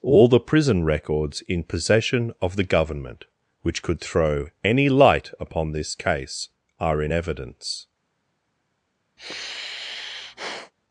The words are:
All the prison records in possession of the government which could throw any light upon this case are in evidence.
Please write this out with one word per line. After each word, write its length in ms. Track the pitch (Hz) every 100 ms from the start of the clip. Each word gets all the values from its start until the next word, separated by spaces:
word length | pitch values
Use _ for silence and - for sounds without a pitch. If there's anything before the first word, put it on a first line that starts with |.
All 240 | 123 151 123
the 120 | 120
prison 440 | - 156 143 95
records 600 | 78 78 - 76 76 - -
in 160 | 87
possession 720 | 80 87 - 110 - 123 117 -
of 140 | 92
the 80 | 98
government 640 | 95 85 80 73 64 57 - _ _ _
which 220 | 85 -
could 180 | - 82
throw 460 | - 87 78 73 71 _
any 260 | 98 127 143
light 420 | 135 131 76 - -
upon 340 | - 85 80
this 200 | 76 78
case 560 | - - 76 65 - - _ _ _
are 240 | 82 78
in 100 | 76
evidence. 800 | 82 82 73 62 - - - - _ _ _ _ _ _ _ _ _ _ _ _ _ - - - - - - - - - - - - - - - _ _